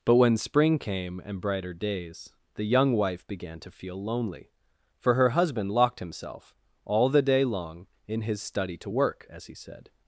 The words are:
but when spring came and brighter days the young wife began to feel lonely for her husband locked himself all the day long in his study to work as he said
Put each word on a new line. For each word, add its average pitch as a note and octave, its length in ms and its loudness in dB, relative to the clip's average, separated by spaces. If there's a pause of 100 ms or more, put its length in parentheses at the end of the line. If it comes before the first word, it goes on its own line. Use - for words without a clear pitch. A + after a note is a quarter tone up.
but A#2+ 100 6
when A#2+ 220 6
spring D#3 420 2
came F#2 440 -6
and G2 180 -8
brighter F#2+ 320 -4
days F2 600 -6 (220)
the G#2 80 -4
young B2+ 300 4
wife G2 340 0
began D#2+ 340 -10
to F#2 100 -16
feel F#2 320 -10
lonely A2 460 -4 (500)
for B2 140 2
her B2+ 160 4
husband A#2+ 400 0
locked A#2+ 300 2
himself - 560 -12 (300)
all A2+ 240 2
the C#3+ 120 6
day C3+ 240 2
long F2 400 -4 (220)
in A2+ 140 -2
his G#2+ 200 -2
study F#2 360 -4
to - 120 -10
work A2+ 420 -2
as E2 180 -16
he - 80 -16
said - 360 -18 (160)